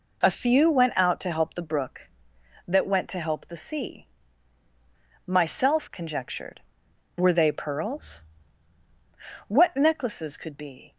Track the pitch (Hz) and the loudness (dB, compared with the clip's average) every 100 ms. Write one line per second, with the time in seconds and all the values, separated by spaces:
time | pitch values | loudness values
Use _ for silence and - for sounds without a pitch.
0 | _ _ 185 - 240 254 330 285 247 - | _ _ 0 2 2 4 6 4 2 2
1 | 180 160 185 160 160 - 165 151 131 - | 0 0 -2 0 0 -2 -4 -4 -4 -10
2 | - _ - _ _ - - 190 185 190 | -20 _ -20 _ _ -20 -2 0 2 -2
3 | - 185 160 156 - 175 - 311 220 - | -2 -6 -4 -4 -6 -12 -8 -6 -6 -10
4 | _ _ _ _ _ _ _ _ _ _ | _ _ _ _ _ _ _ _ _ _
5 | _ _ - 185 165 - - 311 - - | _ _ -2 0 0 0 2 0 -4 -10
6 | 165 151 123 - - - _ _ _ _ | -6 -6 -6 -10 -10 -14 _ _ _ _
7 | _ - 180 170 156 143 151 143 196 294 | _ 0 2 4 2 2 -6 -4 -4 -6
8 | - - - _ _ _ _ _ _ _ | -8 -12 -14 _ _ _ _ _ _ _
9 | _ _ - - - 220 349 269 302 320 | _ _ -20 -20 0 4 4 4 2 2
10 | 233 - 156 - 160 147 147 131 151 | -4 -4 -6 -6 -10 -10 -12 -12 -20